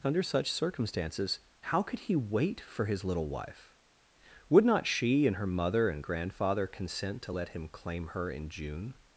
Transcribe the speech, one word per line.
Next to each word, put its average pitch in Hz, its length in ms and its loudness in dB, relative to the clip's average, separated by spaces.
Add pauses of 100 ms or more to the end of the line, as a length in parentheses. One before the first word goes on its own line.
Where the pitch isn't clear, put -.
Under 156 200 2
such - 280 0
circumstances, 101 880 -2 (220)
how 175 220 0
could - 160 -6
he - 160 -2
wait 117 440 0
for - 260 -4
his 101 180 -2
little 85 260 0
wife? - 480 -10 (720)
Would 196 160 10
not 226 220 4
she 135 400 4
and 101 80 4
her 98 120 -2
mother 92 420 2
and 76 140 -4
grandfather 95 640 -2
consent 98 560 -6
to - 100 -10
let 87 220 -4
him 82 180 -8
claim 85 400 -6
her 90 220 -4
in 76 180 -6
June? 78 460 -8 (220)